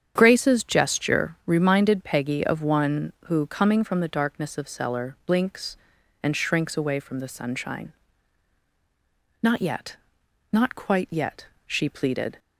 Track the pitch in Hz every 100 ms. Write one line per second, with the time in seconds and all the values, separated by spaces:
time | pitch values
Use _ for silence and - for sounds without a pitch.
0 | _ - 226 240 269 240 - 160 143 -
1 | - - 165 165 - 170 185 196 202 202
2 | - 151 139 147 - 156 151 151 143 147
3 | 156 _ - 165 147 - 202 220 220 180
4 | 165 151 143 - 147 - 143 - 127 123
5 | 127 139 - 180 190 - - - _ _
6 | _ _ 143 147 - 170 156 - 147 139
7 | - 131 131 - 123 131 - 123 113 _
8 | _ _ _ _ _ _ _ _ _ _
9 | _ _ _ _ 226 233 175 117 - -
10 | _ _ _ _ _ 214 247 - - 190
11 | 185 160 135 - - _ _ - 147 -
12 | 135 117 113 - _